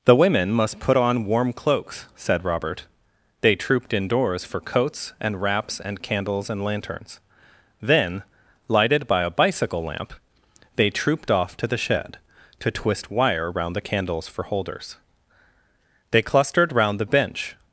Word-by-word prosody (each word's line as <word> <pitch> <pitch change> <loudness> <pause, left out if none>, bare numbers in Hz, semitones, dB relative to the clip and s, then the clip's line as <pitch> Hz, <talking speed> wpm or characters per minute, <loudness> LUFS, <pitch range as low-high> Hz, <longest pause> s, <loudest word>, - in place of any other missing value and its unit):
"The 125 - +10
women 105 - +4
must 110 -1 0
put 130 0 +3
on 120 -3 +2
warm 120 +3 +1
cloaks," - - -2
said 85 - -1
Robert. 85 -2 -4 0.6
They - - +6
trooped 130 -2 -1
indoors 95 -2 0
for - - -6
coats - - -2
and 105 -3 -3
wraps 100 +1 -1
and 100 -2 -8
candles 100 0 -3
and 105 -3 -4
lanterns. 105 +1 -6 0.6
Then, 95 +3 +3 0.5
lighted 115 +7 +4
by 90 - +2
a 85 - -2
bicycle 85 0 +1
lamp, 80 -2 -8 0.6
they 105 -2 +4
trooped 150 +8 -1
off 90 -2 +1
to - - -2
the - - -2
shed - - -2 0.4
to - - 0
twist - - -3
wire 85 +1 +1
round 85 0 -4
the 105 - -5
candles 90 -5 -3
for - - -7
holders. - - -6 1.1
They 115 -1 +6
clustered 145 +5 +3
round 105 -3 +2
the 110 +5 -4
bench. 140 0 +1
105 Hz, 150 wpm, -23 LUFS, 90-120 Hz, 1.1 s, The